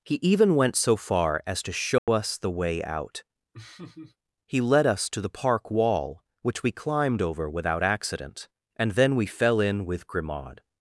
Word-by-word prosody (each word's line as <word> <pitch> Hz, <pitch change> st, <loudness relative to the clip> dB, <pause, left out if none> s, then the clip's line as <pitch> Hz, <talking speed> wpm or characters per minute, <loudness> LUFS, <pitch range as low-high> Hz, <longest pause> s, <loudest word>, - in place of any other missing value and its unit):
He 150 Hz, -, -2 dB
even 195 Hz, +3 st, +5 dB
went 130 Hz, -4 st, +3 dB
so 115 Hz, -, +5 dB
far 85 Hz, -6 st, -1 dB
as -, -, -3 dB
to -, -, -7 dB
show -, -, 0 dB
us 110 Hz, -2 st, 0 dB
the 95 Hz, -, -4 dB
way 85 Hz, -2 st, -3 dB
out; 80 Hz, -2 st, -7 dB, 1.2 s
he 130 Hz, -2 st, -1 dB
led 140 Hz, +5 st, +5 dB
us 105 Hz, -8 st, +1 dB
to 105 Hz, -, -5 dB
the 105 Hz, -2 st, -7 dB
park 120 Hz, -5 st, -1 dB
wall, 110 Hz, -, 0 dB, 0.2 s
which 120 Hz, +1 st, -3 dB
we 120 Hz, -, +1 dB
climbed 145 Hz, -8 st, -1 dB
over 80 Hz, -3 st, -3 dB
without 85 Hz, +1 st, -2 dB
accident, 105 Hz, +3 st, -2 dB, 0.3 s
and 115 Hz, -1 st, 0 dB
then 135 Hz, +4 st, +4 dB
we 110 Hz, -4 st, +1 dB
fell 115 Hz, +3 st, +2 dB
in 100 Hz, -1 st, 0 dB
with 90 Hz, 0 st, -7 dB
Grimaud." 75 Hz, -5 st, -7 dB
105 Hz, 180 wpm, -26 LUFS, 85-125 Hz, 1.2 s, even